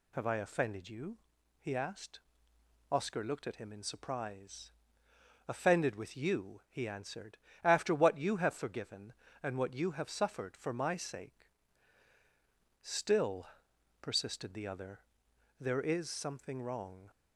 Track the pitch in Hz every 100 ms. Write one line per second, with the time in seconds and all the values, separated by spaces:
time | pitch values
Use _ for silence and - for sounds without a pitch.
0 | _ - 113 113 101 - 120 98 87 110
1 | 160 233 _ _ _ _ 156 127 147 202
2 | - - _ _ _ _ _ _ _ 139
3 | - 123 110 147 127 - 107 104 101 -
4 | - 127 107 98 98 - - _ _ _
5 | _ _ - - - 120 185 175 143 101
6 | 107 131 160 165 95 104 _ - 113 101
7 | - 113 104 - - - 175 170 - 156
8 | 160 151 170 208 170 - 120 110 101 98
9 | 104 - - - 147 131 123 127 175 147
10 | 147 - 202 - 95 - 143 120 143 175
11 | - 92 92 _ - _ _ _ _ _
12 | _ _ _ _ _ _ _ _ - -
13 | - 208 120 95 - - _ _ _ _
14 | - - 113 - 104 101 101 92 95 101
15 | _ _ _ _ _ _ 127 127 156 170
16 | 156 - 147 139 - 131 120 123 95 95
17 | 98 _ _